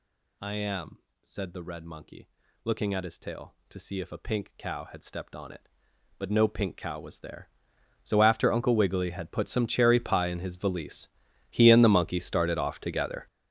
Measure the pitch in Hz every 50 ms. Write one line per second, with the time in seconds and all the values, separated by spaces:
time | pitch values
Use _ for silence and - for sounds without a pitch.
0 | _ _ _ _ _ _ _ _ 101 101 104 104 104 104 101 92 80 - - _
1 | _ _ _ _ _ - - 101 98 90 90 90 82 85 85 85 80 82 80 78
2 | 76 _ - 87 - _ _ _ _ _ _ _ _ 113 113 - 107 101 101 95
3 | 90 87 - - - - 82 - 76 - _ _ _ _ - 98 - - 98 95
4 | 90 - - 85 - - 110 104 98 - _ - - 92 80 73 76 - - 78
5 | - - - 82 76 _ - 78 73 67 - - _ _ _ _ _ _ _ _
6 | _ _ _ _ 98 92 104 107 110 107 - - 104 90 - - - 85 78 78
7 | 80 76 - - - - - - - _ _ _ _ _ _ _ _ _ _ _
8 | _ - 110 104 107 110 113 - - 110 90 120 117 127 120 107 104 92 92 92
9 | 90 90 85 90 85 - - - 104 - - 127 120 110 - - 120 117 120 120
10 | 123 - 104 90 90 90 90 87 90 92 90 - - 98 92 87 76 73 - -
11 | - _ _ _ _ _ _ _ _ _ - - 117 117 117 120 120 110 101 90
12 | 85 - 92 90 - - - 90 85 85 85 80 73 71 69 - - 87 82 78
13 | 71 - 69 69 - _ _ _ _ _